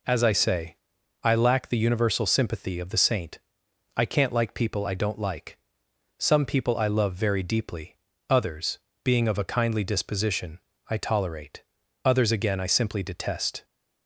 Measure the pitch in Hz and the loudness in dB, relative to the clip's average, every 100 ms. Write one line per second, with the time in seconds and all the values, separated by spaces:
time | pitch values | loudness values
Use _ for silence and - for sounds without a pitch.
0 | - 123 117 101 - 87 82 _ _ _ | 0 2 4 2 2 0 -4 _ _ _
1 | _ _ 117 113 120 127 - 120 113 113 | _ _ 2 4 4 2 0 0 2 2
2 | 117 - 104 - 117 - - 87 90 90 | 2 0 0 0 0 -2 -4 -4 -4 0
3 | - 107 85 - _ _ _ _ _ - | 0 0 -4 -14 _ _ _ _ _ -4
4 | 120 - 135 117 117 - 113 104 101 92 | 0 2 2 0 -2 -2 -2 0 -4 -2
5 | 104 110 101 80 - - _ _ _ _ | -2 -2 -6 -6 -12 -20 _ _ _ _
6 | _ _ - 151 139 139 123 113 107 104 | _ _ 2 2 2 0 0 0 2 2
7 | 101 90 107 98 90 110 - 85 78 _ | 0 0 0 0 0 -2 -2 -10 -10 _
8 | _ _ - 131 98 78 - - _ _ | _ _ 0 2 2 -6 -8 -10 _ _
9 | 123 123 113 101 98 - 117 110 98 104 | 0 2 2 0 -2 0 0 0 -2 -4
10 | - 98 104 - 80 82 _ _ - 110 | -2 -2 -2 -2 -8 -14 _ _ -6 -6
11 | - 110 90 78 73 - _ _ _ _ | 0 -2 -2 -6 -12 -18 _ _ _ _
12 | 135 123 110 110 101 95 92 - 110 104 | 2 4 2 2 0 0 0 0 0 -2
13 | 95 90 - 85 - - _ _ _ _ | -4 -6 -6 -4 -6 -8 _ _ _ _